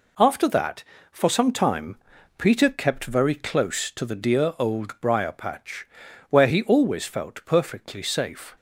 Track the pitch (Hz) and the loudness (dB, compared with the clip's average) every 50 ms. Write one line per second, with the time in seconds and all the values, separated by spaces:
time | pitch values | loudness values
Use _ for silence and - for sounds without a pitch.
0 | _ _ _ - 208 269 269 - 381 269 - - 76 76 - - - _ - - | _ _ _ 4 4 4 4 2 -2 0 2 0 -2 -2 -8 -12 -20 _ -20 -20
1 | - _ _ - - 175 - - 247 262 - - 190 139 90 78 78 80 95 _ | -20 _ _ 0 0 0 2 2 0 0 2 2 0 0 0 -2 -6 -10 -14 _
2 | _ _ - - - _ _ - - 196 233 - 285 269 - - - 143 - - | _ _ -20 -20 -20 _ _ 0 2 2 4 4 4 2 2 0 -2 -2 -2 -2
3 | - - 120 127 135 147 147 147 - - - 151 113 90 - - - - _ - | -10 -2 0 0 0 0 -2 -4 -8 -2 0 0 0 0 -4 -6 -8 -8 _ -8
4 | 131 117 110 101 104 120 120 131 151 165 - - 123 113 110 110 107 101 - _ | -6 -6 -6 -4 0 0 2 2 2 -2 -2 -2 -2 -2 -2 -4 -6 -8 -12 _
5 | - 117 117 110 95 80 - - - 98 73 - _ - - - - _ _ - | 0 0 0 0 0 -4 -6 -8 -10 -10 -10 -10 _ -16 -16 -16 -16 _ _ -20
6 | - - - - _ _ - 143 139 123 151 196 226 - 220 294 277 180 101 82 | -20 -20 -20 -20 _ _ 6 6 6 6 4 -2 2 4 4 4 4 2 -2 -6
7 | - - - 107 80 80 - - _ - 160 170 160 - - 127 _ - - 101 | -6 -8 -6 -8 -8 -8 -12 -18 _ 0 0 0 0 0 -14 -16 _ -14 -14 -10
8 | 92 - - - 123 80 82 - - - - _ | -8 -6 -4 -4 -4 -6 -8 -16 -20 -20 -20 _